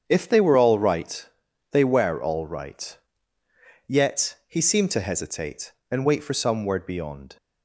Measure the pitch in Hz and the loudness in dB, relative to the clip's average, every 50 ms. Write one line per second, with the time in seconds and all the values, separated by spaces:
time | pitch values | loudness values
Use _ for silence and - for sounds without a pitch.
0 | _ _ 175 180 - - 240 220 202 165 139 131 123 117 110 104 104 101 85 82 | _ _ 0 0 2 2 2 4 4 6 6 6 6 6 4 4 4 2 2 0
1 | 85 - - - - _ _ _ _ _ _ _ _ _ - 143 139 127 127 127 | -4 -8 -14 -14 -14 _ _ _ _ _ _ _ _ _ 2 2 2 4 2 2
2 | 107 87 80 65 62 80 80 80 80 76 78 71 71 69 - - - - - _ | 2 0 -2 -4 -4 -4 -4 -4 -6 -8 -8 -10 -10 -12 -12 -14 -16 -16 -16 _
3 | _ _ _ _ _ _ _ _ _ _ _ _ _ - _ _ _ - 131 143 | _ _ _ _ _ _ _ _ _ _ _ _ _ -20 _ _ _ 0 2 2
4 | 139 135 - - - - - _ _ _ - 165 156 - - 208 196 175 - 113 | 2 2 0 -4 -6 -6 -8 _ _ _ -4 -2 -2 0 0 0 0 0 -2 -4
5 | 87 98 90 80 85 - - - 82 73 - - - - _ _ _ _ 127 131 | -2 -2 -4 -6 -6 -8 -8 -8 -8 -10 -10 -12 -16 -18 _ _ _ _ -6 -2
6 | 135 147 151 147 151 - 135 - - 123 113 110 104 98 95 92 85 - 90 87 | 0 0 0 0 -2 -6 -6 -2 -2 -2 -2 -2 -2 -2 -4 -4 -4 -6 -6 -6
7 | 80 76 71 71 69 65 - _ _ _ _ _ | -6 -8 -10 -14 -16 -20 -20 _ _ _ _ _